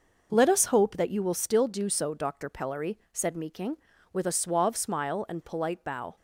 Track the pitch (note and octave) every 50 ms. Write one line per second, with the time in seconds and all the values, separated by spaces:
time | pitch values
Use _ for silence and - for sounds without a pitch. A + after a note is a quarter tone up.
0 | _ _ _ _ _ _ G#3+ A3 B3+ E4 G4 G4 - - - G#3+ G3 G#3+ - -
1 | F3 - F#3+ G#3+ F#3+ F3+ F3 - - - A3 A3 B3+ B3 F#3+ G3 G3+ G3+ - -
2 | D#3+ D3 D#3 D3 D3 C#3 - _ - C#3+ - - C#3 C3+ C#3 D3 D3+ F3 G#3+ _
3 | _ _ _ - - E3+ E3 E3 D#3+ D#3 _ - F3+ A#3 D#4 _ _ _ _ _
4 | _ _ - F#3 F3+ F3+ E3+ - - F3 E3+ E3+ F3 G#3+ A#3 - - - F3+ D3+
5 | C#3+ C#3 D#3 G3 - - F3 E3 _ - - D#3+ D#3+ E3 F3+ _ _ D#3 C3+ B2
6 | A#2+ E2+ - _